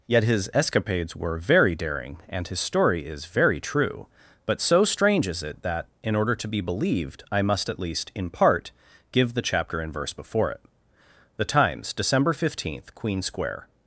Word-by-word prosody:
Yet 115 -1 +5
his 110 -3 +1
escapades 95 - +1
were 80 -1 -4
very 85 +1 +5
daring 75 -5 -6
and 90 -2 -5
his 95 - -4
story 90 - +2
is 80 0 -9
very 85 - +3
true, - - -2 0.4
but - - -1
so 175 +4 +6
strange 205 - +3
is 85 -2 -4
it 75 -1 -9
that, 85 -3 -4 0.2
in 110 -1 -1
order 110 +3 +2
to 110 0 -7
be 105 -1 -2
believed, 90 -1 -3
I 100 - +2
must, 100 -1 +1
at - - -5
least, 85 -4 -4
in 90 -2 -5
part, - - +3 0.4
give 125 -2 +3
the 120 - -1
chapter 80 - -1
and 80 -1 -7
verse 75 -1 -5
before - - -2
it: - - -11 0.8
The - - +1
Times, - - +2
December 140 +5 +2
fifteenth: 155 - -4
Queen 100 -4 -4
Square.' - - -5
95 Hz, 180 wpm, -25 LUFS, 85-120 Hz, 0.8 s, so